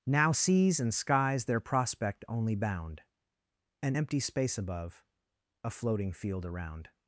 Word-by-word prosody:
Now 150 +4 +5
seas 185 0 +5
and 115 -3 0
skies 135 0 +2
their 115 -2 +1
prospect 115 -6 -1
only 115 -1 -1
bound; 90 -7 -4 0.8
An 135 -1 0
empty 145 0 0
space 130 0 -1
above, 90 -4 -8 0.6
a 115 - -3
floating 105 -6 -2
field 95 -1 -6
around. 85 -2 -9
115 Hz, 135 wpm, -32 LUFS, 95-135 Hz, 0.8 s, Now